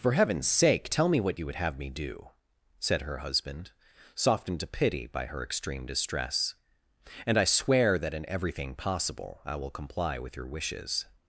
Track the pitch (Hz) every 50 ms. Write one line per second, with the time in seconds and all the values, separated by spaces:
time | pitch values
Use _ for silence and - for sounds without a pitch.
0 | - 123 123 175 214 - 95 76 131 - - - 170 156 113 - - - - -
1 | 156 180 175 127 98 95 80 - 82 69 71 - 87 80 67 67 69 67 65 73
2 | 76 65 52 - - - _ _ _ _ _ _ _ _ _ _ - - 87 76
3 | 69 76 71 64 67 71 67 - - 71 69 76 90 - _ _ _ _ _ -
4 | - - _ - - 131 113 104 - 92 90 76 - - - - 151 113 80 69
5 | 58 57 - 64 64 67 78 67 62 - - - - - 69 65 64 64 69 -
6 | - - - 71 64 64 - - - - - _ _ _ _ _ _ _ _ _
7 | _ - - - - 117 113 107 95 - - - - - 131 127 123 107 95 82
8 | 78 76 76 78 78 - 92 92 90 85 - - 69 67 65 - - 101 92 85
9 | - - 64 50 50 50 50 - - - 73 73 67 71 - - 73 69 - 90
10 | 87 80 69 62 64 64 - 67 64 65 73 78 - - - - - - - -
11 | - - - _ _